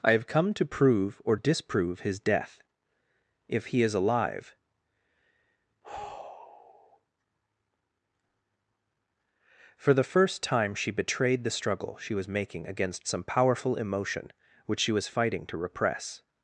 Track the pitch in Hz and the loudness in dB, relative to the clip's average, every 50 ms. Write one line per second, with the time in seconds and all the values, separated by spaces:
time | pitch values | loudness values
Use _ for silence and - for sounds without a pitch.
0 | - 110 113 113 117 - - 156 170 202 208 - 165 - - - 143 131 120 101 | 6 6 4 4 2 2 0 2 2 2 0 0 -2 -2 2 4 6 6 6 4
1 | 95 101 - _ - 113 113 101 - 139 165 - - - - 110 87 87 87 - | 2 -2 -4 _ 0 0 0 2 2 0 0 0 -2 -2 0 0 0 0 -4 -4
2 | - 104 95 101 _ 107 104 - - - - _ _ _ _ _ _ _ _ _ | -4 -4 -4 0 _ 2 2 2 0 -6 -16 _ _ _ _ _ _ _ _ _
3 | _ _ _ _ _ _ _ _ _ - - 110 - - - 123 113 110 104 95 | _ _ _ _ _ _ _ _ _ -4 -4 -4 -4 0 2 2 2 2 2 2
4 | 92 107 120 120 107 71 50 50 - - - _ _ _ _ _ _ _ _ _ | 2 2 2 0 0 -2 -4 -8 -12 -14 -20 _ _ _ _ _ _ _ _ _
5 | _ _ _ _ _ _ _ _ _ _ _ _ _ _ _ _ _ - - - | _ _ _ _ _ _ _ _ _ _ _ _ _ _ _ _ _ -14 -12 -12
6 | - - - - - - - - - - - - - - - - _ _ - _ | -10 -12 -12 -14 -14 -16 -16 -18 -20 -20 -20 -20 -20 -20 -20 -20 _ _ -20 _
7 | _ _ _ _ _ _ _ _ _ _ _ _ _ _ _ _ _ _ _ _ | _ _ _ _ _ _ _ _ _ _ _ _ _ _ _ _ _ _ _ _
8 | _ _ _ _ _ _ _ _ _ _ _ _ _ _ _ _ _ _ _ _ | _ _ _ _ _ _ _ _ _ _ _ _ _ _ _ _ _ _ _ _
9 | _ _ _ _ _ _ _ _ _ _ _ _ - - _ _ - 147 135 131 | _ _ _ _ _ _ _ _ _ _ _ _ -20 -20 _ _ 4 4 4 4
10 | 127 - - 180 190 185 - - - - 135 120 107 101 104 - - 113 101 104 | 4 4 4 4 4 4 2 -6 -4 0 0 0 0 0 -2 -4 -4 -2 -2 -2
11 | 95 - - - 123 127 127 127 117 113 - - - 110 98 - - - 104 - | -2 -2 -2 0 2 2 2 0 0 -4 -4 -2 -2 -2 -2 -2 -4 -10 -10 -12
12 | - - 110 98 92 101 98 104 101 - - 87 80 82 98 104 98 92 90 - | -6 -4 -4 -4 -4 -2 -2 -2 -4 -4 -8 -10 -10 -10 -4 -2 -2 -2 -2 -6
13 | _ - - 90 90 - - 127 127 131 123 - - 131 123 - 117 101 98 98 | _ -6 -6 -6 -6 -2 2 2 4 4 2 0 -2 -4 -2 -2 -2 -2 -2 -2
14 | 98 - - - - - - _ _ _ _ _ _ - 107 - - - 107 104 | -2 -4 -6 -6 -8 -10 -18 _ _ _ _ _ _ -4 -2 -2 0 0 0 0
15 | - - - 123 117 113 98 87 - - - 80 87 90 _ - 110 92 - - | -2 -2 -2 0 0 0 -2 -4 -8 -8 -8 -6 -8 -8 _ 0 0 0 0 -2
16 | - - - - _ _ _ _ | -10 -12 -14 -16 _ _ _ _